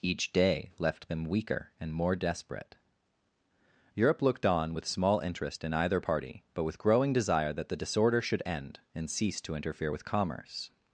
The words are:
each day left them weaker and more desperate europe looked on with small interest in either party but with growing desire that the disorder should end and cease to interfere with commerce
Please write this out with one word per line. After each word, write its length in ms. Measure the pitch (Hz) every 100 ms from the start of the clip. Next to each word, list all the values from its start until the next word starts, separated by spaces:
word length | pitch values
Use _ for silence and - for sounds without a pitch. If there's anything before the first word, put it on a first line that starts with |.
each 280 | 90 90 -
day 400 | 92 92 73 - -
left 300 | 82 - -
them 160 | 80
weaker 460 | 78 101 110 - - _
and 140 | 80
more 220 | 78 87
desperate 600 | 92 87 85 - 50 - - _ _ _ _ _ _ _ _ _ _ _
europe 300 | - 123 -
looked 220 | 135 123
on 280 | 101 87 80
with 160 | 80 -
small 320 | - 92 104
interest 460 | 85 85 78 -
in 80 | 82
either 260 | 80 87 90
party 460 | - 76 65 55 _
but 120 | -
with 140 | 80 -
growing 340 | 107 117 139
desire 400 | 127 101 80 76
that 140 | 76 80
the 80 | 85
disorder 440 | - 107 117 117
should 220 | - 104
end 340 | 90 78 69 - _
and 160 | 80 80
cease 320 | - 104 -
to 140 | -
interfere 380 | 78 80 - 78
with 120 | -
commerce 680 | - 104 92 64 - - - _ _